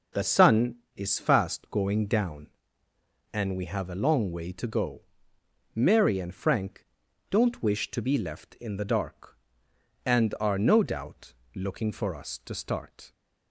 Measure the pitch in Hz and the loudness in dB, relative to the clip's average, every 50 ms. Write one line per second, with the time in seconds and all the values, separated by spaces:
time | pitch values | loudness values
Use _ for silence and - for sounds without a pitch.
0 | _ _ _ 101 98 - - - 185 156 113 110 120 123 - - _ _ _ - | _ _ _ -2 0 2 6 8 8 8 8 4 2 0 -4 -10 _ _ _ -8
1 | 101 - - - - - 143 117 92 - - - - _ - 107 98 98 101 107 | -4 -4 -4 -4 2 4 4 4 4 0 -6 -10 -10 _ -2 -2 0 0 0 0
2 | 107 101 117 107 101 87 76 73 76 - _ _ _ _ _ _ _ _ _ _ | 0 0 0 0 0 -2 -8 -12 -16 -20 _ _ _ _ _ _ _ _ _ _
3 | _ _ _ _ _ _ - 107 98 95 92 92 92 82 92 98 92 90 90 92 | _ _ _ _ _ _ -4 -2 -2 -2 -2 -4 -4 -4 -4 -4 -4 -4 -4 -2
4 | 113 147 160 127 107 92 85 85 85 90 90 - - 113 - 113 95 76 67 - | 0 2 2 2 0 -2 -4 -4 -6 -8 -6 -6 -8 -2 -2 -2 -2 -2 -6 -12
5 | _ _ _ _ _ _ _ _ _ _ _ _ _ _ _ 110 120 165 220 226 | _ _ _ _ _ _ _ _ _ _ _ _ _ _ _ 0 2 4 4 4
6 | 202 135 98 92 90 87 92 - - 160 139 104 95 98 _ - _ _ _ _ | 4 2 2 0 -4 -6 -8 -2 0 0 0 0 -2 -6 _ -16 _ _ _ _
7 | _ _ _ _ _ _ - 208 247 240 240 - - 107 104 - - - - 123 | _ _ _ _ _ _ 2 2 2 2 0 0 0 0 0 0 -4 -4 -4 -4
8 | 110 127 143 123 95 82 76 - - _ - _ 120 113 101 95 104 101 120 107 | 0 0 0 0 0 -4 -6 -8 -14 _ -18 _ -8 -6 -4 -4 -2 0 0 0
9 | 90 - - _ - - _ _ _ _ _ _ _ _ _ _ _ _ _ _ | 0 -2 -8 _ -20 -20 _ _ _ _ _ _ _ _ _ _ _ _ _ _
10 | _ 127 123 120 113 107 - - 107 104 98 98 104 135 208 226 185 - 80 71 | _ 2 2 2 2 2 0 -2 0 0 0 2 4 4 4 4 4 2 -4 -6
11 | 69 76 - _ - - _ _ _ _ _ 92 92 98 - - 113 107 101 - | -6 -10 -14 _ -20 -20 _ _ _ _ _ -4 -4 -4 -4 -2 -4 -4 -2 -2
12 | 113 98 82 73 - - - - _ - 107 - - - 113 82 - - _ - | -4 -4 -4 -6 -8 -10 -10 -10 _ -8 -8 -8 -4 -4 -4 -4 -4 -10 _ -20
13 | - - _ _ _ _ _ _ _ _ | -20 -20 _ _ _ _ _ _ _ _